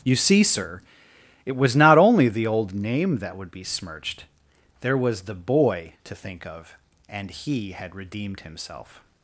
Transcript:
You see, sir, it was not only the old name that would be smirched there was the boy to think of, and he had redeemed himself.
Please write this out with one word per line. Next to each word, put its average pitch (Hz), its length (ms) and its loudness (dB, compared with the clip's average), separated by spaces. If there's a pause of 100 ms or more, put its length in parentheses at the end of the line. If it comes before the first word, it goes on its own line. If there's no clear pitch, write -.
You 127 120 2
see, 196 280 4
sir, 92 380 -4 (640)
it 131 100 -4
was 127 200 2
not 151 220 8
only 180 320 6
the 110 180 -2
old 110 260 0
name 120 440 -2
that 92 200 -8
would 95 140 -14
be 92 120 -14
smirched - 640 -10 (560)
there 131 160 0
was 120 240 -2
the 98 140 -12
boy 92 580 0 (100)
to - 100 -14
think 92 320 -14
of, 82 320 -16 (300)
and 101 220 -8
he 110 420 -6
had 87 220 -14
redeemed 98 460 -10
himself. - 600 -18 (220)